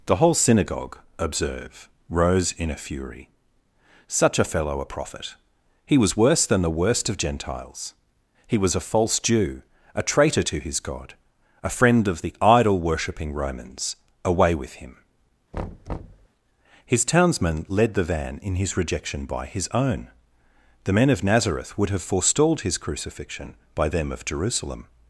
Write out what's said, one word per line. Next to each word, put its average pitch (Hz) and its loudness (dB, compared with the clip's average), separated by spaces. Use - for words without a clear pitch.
The 95 4
whole 156 4
synagogue, 82 2
observe, 69 -6
rose 87 2
in 82 -6
a 71 -6
fury. 67 -14
Such - 0
a 117 4
fellow 76 -2
a 67 -6
prophet! - -12
He 156 2
was 107 4
worse 127 4
than 95 2
the 82 0
worst 101 0
of 98 -4
Gentiles! 67 -8
he 120 0
was 92 2
a 87 -4
false 110 0
Jew! 85 0
a - -4
traitor 147 2
to 85 -4
his 73 -6
God! 65 -12
a - -4
friend 120 4
of 85 -4
the 85 -6
idol 107 6
worshipping 80 -4
Romans! 65 -8
Away 87 4
with 67 -10
him! 64 -18
His - 2
townsmen 147 2
led 107 2
the 92 0
van 73 -4
in 95 -4
his 95 -2
rejection 78 -4
by 65 -6
his 87 -8
own. 113 -2
The 92 2
men 127 6
of 127 2
Nazareth 98 0
would 101 0
have 98 -2
forestalled 143 2
his 87 -2
crucifixion - -12
by 76 2
them 76 -2
of 64 -10
Jerusalem. 73 -6